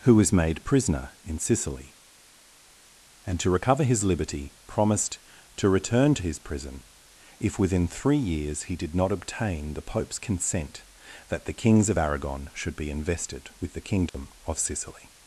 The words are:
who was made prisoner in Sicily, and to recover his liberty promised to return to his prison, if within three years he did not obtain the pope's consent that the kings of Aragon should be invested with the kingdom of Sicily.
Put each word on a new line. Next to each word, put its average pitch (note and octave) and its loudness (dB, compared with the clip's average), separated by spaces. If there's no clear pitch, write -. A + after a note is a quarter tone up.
who B2 10
was G#2 6
made E2 2
prisoner E2 0
in D#2+ -6
Sicily, C#2 -4
and F2 -4
to F#2 2
recover C3 4
his A#2 2
liberty D#2+ -2
promised - 0
to G2+ 2
return A#2+ 4
to G#2+ -6
his D#2+ -4
prison, C#2 -10
if G#2 -2
within F2+ 2
three C#3+ 0
years D2+ -4
he F2+ -6
did E2 -6
not F#2 2
obtain F2 -6
the - -10
pope's - -6
consent - -6
that - -8
the - -8
kings A2 4
of F#2+ 2
Aragon C#2+ -2
should - -8
be D2+ -6
invested D2+ -6
with F2 -8
the - -12
kingdom E2+ -2
of - -6
Sicily. - -8